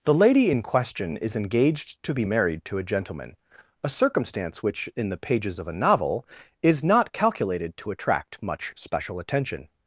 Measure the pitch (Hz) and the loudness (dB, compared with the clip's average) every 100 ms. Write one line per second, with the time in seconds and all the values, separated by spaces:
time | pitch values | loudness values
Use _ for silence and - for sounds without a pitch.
0 | - 151 214 269 226 131 - 131 120 - | 4 6 8 8 6 2 2 0 0 -6
1 | 90 76 113 110 101 117 143 151 - - | -6 -4 -4 -2 0 4 4 2 -8 -10
2 | - 131 101 113 92 82 - 98 92 98 | -4 -2 0 2 2 0 -6 -6 -2 -4
3 | - 76 60 - _ - _ _ 143 - | -4 -10 -12 -16 _ -20 _ _ -6 2
4 | 269 - 120 104 85 - 107 - - - | 2 2 -2 -4 -4 -2 -4 -4 -8 -4
5 | 104 87 - 120 104 90 85 80 156 180 | -4 -4 -2 0 0 -6 -8 -2 2 2
6 | 71 101 - - - _ 160 156 160 226 | 0 -4 -6 -20 -20 _ 2 4 4 4
7 | 220 - 226 - 98 90 82 - - 95 | 2 0 0 0 -2 -2 -4 -8 -10 -4
8 | - 76 - - 98 78 - - - 78 | 0 0 -2 -10 -6 -6 -8 -12 -6 -4
9 | - 90 - 139 135 76 - _ | -4 -8 -2 -2 -2 -8 -12 _